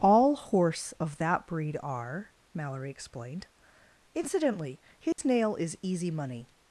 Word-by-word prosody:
"All 225 +8 +9
horse 180 - +2
of 155 -2 -4
that 165 +2 +2
breed 155 -3 -3
are," 135 - -6 0.2
Mallory 140 -5 -6
explained. 135 - -10 0.7
"Incidentally, 280 - 0 0.2
his 330 0 -1
nail 235 -6 +4
is 165 +2 -3
'Easy 180 -2 -2
Money'." 130 -6 -6
170 Hz, 125 wpm, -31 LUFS, 145-215 Hz, 0.7 s, All